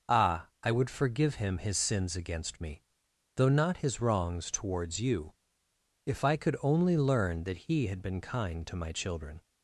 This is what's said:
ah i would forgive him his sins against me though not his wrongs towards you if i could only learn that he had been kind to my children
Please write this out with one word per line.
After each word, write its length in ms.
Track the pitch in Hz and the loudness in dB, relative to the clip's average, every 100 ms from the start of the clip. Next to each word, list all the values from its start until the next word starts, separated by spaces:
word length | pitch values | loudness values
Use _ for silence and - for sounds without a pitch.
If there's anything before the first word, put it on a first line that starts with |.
| - | 4
ah 400 | 120 95 85 - _ | 4 4 2 -6 _
i 100 | 117 | 0
would 180 | 117 127 | 2 0
forgive 460 | - 135 117 151 - | 0 0 2 0 0
him 220 | 101 92 | -2 0
his 200 | 107 98 | -2 -2
sins 380 | - 104 90 90 | 0 0 0 -4
against 440 | 85 82 82 - | -6 -6 -6 -8
me 220 | 80 73 _ _ _ _ _ - | -10 -10 _ _ _ _ _ 2
though 120 | 131 | 4
not 300 | 143 165 180 | 6 2 0
his 220 | 143 - | -4 0
wrongs 500 | 120 101 87 87 - | 2 2 2 -4 -6
towards 500 | - 101 90 85 85 | -6 -4 -4 -4 -2
you 340 | 127 101 78 _ _ _ _ _ _ _ - | 0 -2 -4 _ _ _ _ _ _ _ -6
if 180 | - | 0
i 120 | 139 151 | 0 2
could 200 | - 139 | 0 0
only 360 | 139 160 180 165 | 2 4 4 4
learn 460 | 135 131 95 85 | 4 4 2 0
that 140 | 85 90 | -4 -6
he 280 | - 160 107 | -2 0 0
had 160 | 95 | -2
been 180 | 95 95 | -4 -4
kind 460 | - 127 98 82 80 | -4 -4 -4 -6 -6
to 80 | 90 | -6
my 160 | 82 | -6
children 500 | 80 98 82 73 78 _ _ | -6 -4 -6 -8 -14 _ _